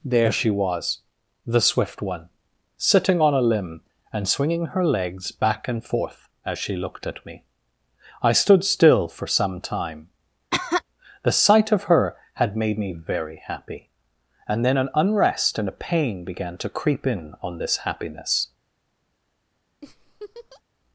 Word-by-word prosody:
There 120 -5 +3
she 115 - +1
was, 95 -4 -1 0.5
the 120 0 +2
Swift - - +2
One, 90 -4 -6 0.5
sitting 180 -3 +4
on 150 -2 +5
a 135 - +3
limb 100 -9 -1 0.3
and 105 -2 -4
swinging 165 - +1
her 185 - -2
legs 95 - -1
back 110 0 -1
and 115 -2 -3
forth - - -5 0.2
as - - -4
she 100 - -4
looked 95 +1 -7
at - - -8
me. - - -15 0.8
I 120 - +5
stood 190 - +6
still 165 - +6
for - - -10
some 95 -2 0
time. 80 0 -6 1.1
The - - +3
sight 215 +1 +6
of 205 -1 +2
her 170 -3 +3 0.2
had 110 -2 -1
made 110 -1 -1
me 100 -3 -4
very 80 -1 -6
happy. - - -10 0.6
And 115 +3 0
then 130 +2 +3
an 130 +1 +1
unrest 195 - +2
and 105 -3 -1
a - - -6
pain 130 - -2
began 90 -1 -8
to - - -4
creep 145 -3 -2
in 85 -12 -3
on 85 -1 -8
this - - 0
happiness. - - -2
110 Hz, 145 wpm, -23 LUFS, 90-150 Hz, 1.1 s, stood